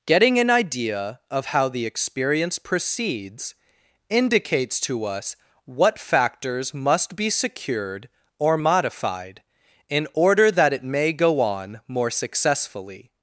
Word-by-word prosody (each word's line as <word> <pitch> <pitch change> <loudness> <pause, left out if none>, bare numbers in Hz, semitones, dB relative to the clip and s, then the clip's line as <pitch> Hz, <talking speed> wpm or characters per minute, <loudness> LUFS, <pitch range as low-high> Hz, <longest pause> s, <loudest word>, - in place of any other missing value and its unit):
Getting 230 +10 +6
an 240 0 +3
idea 120 - 0
of 135 -1 -4
how 135 -3 +1
the 125 -2 -5
experience 150 +9 -1
proceeds 165 - -4 0.6
indicates 220 - +1
to 120 -5 -2
us 100 -1 -6 0.3
what - - +2
factors 130 +1 -1
must 145 +6 0
be 210 +3 -1
secured 110 - -3 0.3
or 155 +2 +3
modified 155 - -1 0.5
in 150 +1 0
order 200 +6 +5
that 145 - +4
it 130 -1 -5
may 145 +4 0
go 165 -3 +2
on 100 +2 -3
more 125 -2 -2
successfully. 120 - -2
140 Hz, 125 wpm, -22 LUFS, 115-170 Hz, 0.6 s, Getting